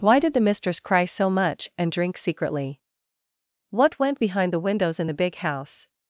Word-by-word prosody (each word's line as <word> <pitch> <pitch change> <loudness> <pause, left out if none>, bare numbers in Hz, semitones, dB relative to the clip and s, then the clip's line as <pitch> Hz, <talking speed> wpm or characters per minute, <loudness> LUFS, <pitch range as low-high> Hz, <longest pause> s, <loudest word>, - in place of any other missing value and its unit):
Why 220 +5 +7
did 320 +2 +2
the 255 - +3
mistress 205 -5 +1
cry 180 -3 +3
so 190 +2 0
much 190 -4 0
and 175 -1 -1
drink 175 +2 -2
secretly? 145 -6 -4 0.9
What 280 - +3
went 275 0 +1
behind 195 -6 0
the 170 - 0
windows 185 -2 -1
in 165 - -1
the 160 - -3
big 180 +2 -1
house? 145 -5 -6
180 Hz, 185 wpm, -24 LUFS, 170-205 Hz, 0.9 s, Why